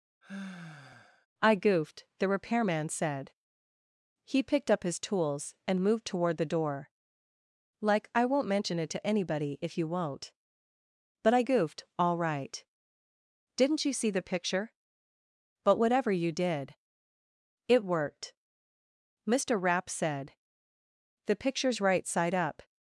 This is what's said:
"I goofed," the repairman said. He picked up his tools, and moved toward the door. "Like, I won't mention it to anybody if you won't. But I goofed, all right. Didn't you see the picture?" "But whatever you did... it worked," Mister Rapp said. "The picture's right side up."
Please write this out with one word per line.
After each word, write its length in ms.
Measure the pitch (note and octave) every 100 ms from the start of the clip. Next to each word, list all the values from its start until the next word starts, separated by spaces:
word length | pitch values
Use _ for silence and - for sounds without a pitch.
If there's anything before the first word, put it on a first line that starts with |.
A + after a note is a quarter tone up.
| _ _ - G3 G3 F3+ E3 D3+ C3+ B2 - _ _ _
"I 120 | A3
goofed," 540 | G#3 G#3 F3+ D3+ - _ _
the 100 | F#3+
repairman 600 | G3 - A#3 G#3+ D#3+ D#3
said. 420 | - D#3+ C#3 C#3 _ _ _ _ _ _ _ _ _
He 180 | - C4+
picked 300 | - D4 -
up 120 | G#3
his 160 | F3+ -
tools, 560 | - G3 D3+ C#3+ - _ -
and 160 | F#3
moved 220 | F#3+ A3+
toward 320 | - F3+ E3+ E3
the 160 | D#3
door. 360 | E3 D3+ C#3 B2+ _ _ _ _ _ _ _ _ _
"Like, 280 | G#3+ G#3 -
I 100 | A#3
won't 220 | B3 C#4 A3
mention 320 | G3 - E3+
it 100 | D#3
to 160 | - G3+
anybody 520 | G#3+ E3 D3+ D3 C#3+
if 160 | E3+ -
you 100 | D#3
won't. 460 | F3+ D#3+ C3+ - _ _ _ _ _ _ _ _ _
But 100 | A3
I 100 | B3
goofed, 440 | B3 B3+ D#3 - - -
all 200 | F3 E3+
right. 460 | E3 D3 C3+ - _ _ _ _ _ _ _ _ _ -
Didn't 280 | C4+ D#4
you 80 | C#4+
see 180 | B3+ A3
the 120 | F#3+
picture?" 520 | - F3+ - F#3+ A3+ _ _ _ _ _ _ _ _ _
"But 140 | - G3
whatever 340 | A3+ B3+ A#3
you 200 | F#3 E3+
did... 440 | D#3+ F3+ D3+ C3+ - _ _ _ _ _ _ _ _ -
it 160 | G3
worked," 520 | F#3+ E3+ C#3+ _ - _ _ _ _ _ _ _ _ _
Mister 320 | - B3+ - A3
Rapp 320 | F3+ F3 -
said. 480 | - E3 C#3 C#3 _ _ _ _ _ _ _ _ _
"The 120 | - G3+
picture's 440 | C4+ - C4 A3+
right 260 | G3 F#3 -
side 280 | F#3 E3+
up." 280 | F3+ D#3+ - - _